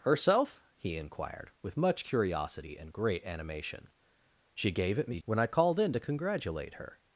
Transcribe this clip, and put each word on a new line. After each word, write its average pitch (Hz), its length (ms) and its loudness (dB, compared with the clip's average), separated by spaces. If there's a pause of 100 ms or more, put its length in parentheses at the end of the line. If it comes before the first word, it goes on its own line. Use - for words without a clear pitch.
Herself?" 196 600 4 (140)
he 85 200 -4
inquired, - 540 -8 (100)
with - 160 -6
much 175 280 2
curiosity 82 720 -2
and 78 160 -14
great 101 320 0
animation. 78 640 -8 (680)
"She 104 160 2
gave 95 260 2
it 151 100 0
me 117 180 -4
when 110 140 0
I 117 80 4
called 170 320 4
in 202 140 2
to 120 80 0
congratulate 147 760 -4
her. - 240 -14 (160)